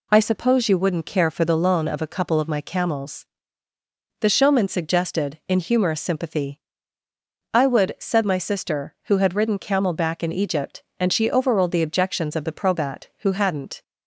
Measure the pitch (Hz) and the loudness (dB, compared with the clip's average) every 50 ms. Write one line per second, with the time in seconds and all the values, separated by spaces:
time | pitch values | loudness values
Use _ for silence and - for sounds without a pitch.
0 | _ _ 214 220 214 - 220 - - 254 262 262 233 - 190 175 180 196 180 165 | _ _ 4 4 4 2 -4 0 2 2 2 2 4 2 2 2 2 0 0 -2
1 | 160 - - 190 170 160 - - 165 160 165 160 175 185 185 165 156 151 - 143 | -4 -2 0 0 0 0 0 0 0 2 2 2 2 2 2 0 0 -2 -2 -4
2 | 160 - - - 175 - 165 156 151 151 156 147 - - - 185 180 180 151 139 | -6 -6 -4 -6 -2 0 0 0 0 -2 -4 -6 -6 -4 -4 -2 -2 -2 -2 -4
3 | 139 127 - - - _ _ _ _ _ _ _ _ _ _ _ _ _ _ _ | -6 -10 -12 -16 -18 _ _ _ _ _ _ _ _ _ _ _ _ _ _ _
4 | _ _ _ _ - 208 - - 269 285 285 254 196 190 - 185 165 - - 175 | _ _ _ _ 0 0 2 4 4 4 4 4 2 0 -2 -6 -2 0 0 0
5 | 185 - - 165 147 143 143 _ _ - 185 185 165 - 233 233 202 165 156 156 | 0 0 -2 -2 -2 -2 -6 _ _ -2 -2 -2 2 2 2 2 2 0 -2 -2
6 | - - 165 151 - 156 - 151 143 139 139 _ _ _ _ _ _ _ _ _ | -2 -4 -4 -4 -4 -4 -4 -4 -4 -4 -8 _ _ _ _ _ _ _ _ _
7 | _ _ _ _ _ _ _ _ _ _ - 240 269 269 240 220 190 170 - _ | _ _ _ _ _ _ _ _ _ _ 2 2 4 4 4 2 2 2 -2 _
8 | - - - 226 220 202 185 185 - - 202 196 - - 156 147 143 156 _ _ | -8 0 0 2 2 2 -2 -2 -2 -4 -4 -4 -2 -4 -4 -4 -4 -8 _ _
9 | _ - 202 190 196 185 175 202 220 226 208 190 - - 202 190 196 185 165 160 | _ 0 2 2 2 2 2 0 0 0 -2 -4 -2 -2 -2 0 0 0 0 0
10 | 165 160 165 - 165 160 - 180 202 - - 147 139 - _ - _ _ _ _ | -2 -2 -2 -4 -4 -4 -2 -2 -2 0 0 -4 -4 -4 _ -20 _ _ _ _
11 | 180 185 - - 220 220 - 254 254 269 233 196 185 175 175 170 165 156 - - | -2 -2 0 0 0 2 2 2 2 2 2 2 2 2 2 0 0 0 2 0
12 | 180 185 - - 165 151 - 160 147 160 151 - - 190 180 165 147 139 131 - | 0 0 -2 -4 -4 -2 -2 -4 -4 -4 -6 -2 -2 -2 0 0 -4 -6 -6 -10
13 | - _ _ _ - 196 185 196 208 190 160 143 135 - - - _ _ _ _ | -16 _ _ _ -2 -2 0 2 -2 -2 -2 -4 -8 -10 -14 -18 _ _ _ _
14 | _ | _